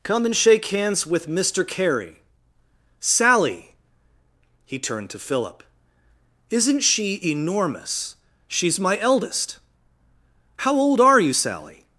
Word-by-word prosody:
"Come 230 +3 -1
and 230 -1 -1
shake 220 +1 +5
hands 200 -1 -1
with 170 0 -3
Mister 185 +3 -1
Carey, 185 +1 -4 0.8
Sally." 235 - +2 0.9
He 135 - -9
turned 110 -7 -7
to - - -13
Philip. - - -6 0.9
"Isn't 255 +5 +2
she 215 -7 +2
enormous? 170 +5 -4 0.3
She's 175 -1 0
my 195 +1 0
eldest. 240 +1 -1 1.0
How 265 +2 0
old 275 -1 +2
are 260 +1 +8
you, 135 - +1
Sally?" 80 - -3
200 Hz, 115 wpm, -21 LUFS, 160-235 Hz, 1.0 s, are